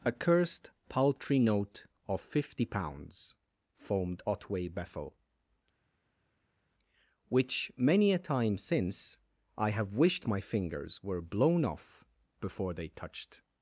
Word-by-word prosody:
"'A 120 - +3
cursed 170 +8 +2 0.2
paltry 140 +1 +2
note 105 -4 +2 0.2
of - - -1
fifty 145 -4 -2
pounds!' 75 -10 -7 0.4
foamed 90 -3 -3
Otway 100 -3 -3
Bethel, 85 - -9 2.1
'which, 130 0 +2
many 185 +11 +6
a 190 - +4
time 130 - 0
since, 90 +1 -2 0.4
I 105 0 +1
have 105 -1 -2
wished 175 -3 +4
my 100 -3 +1
fingers 95 -4 -4
were 95 -3 -3
blown 150 - +3
off - - -7 0.3
before 95 -2 -4
they 80 -1 -7
touched. - - -13
110 Hz, 115 wpm, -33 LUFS, 95-140 Hz, 2.1 s, many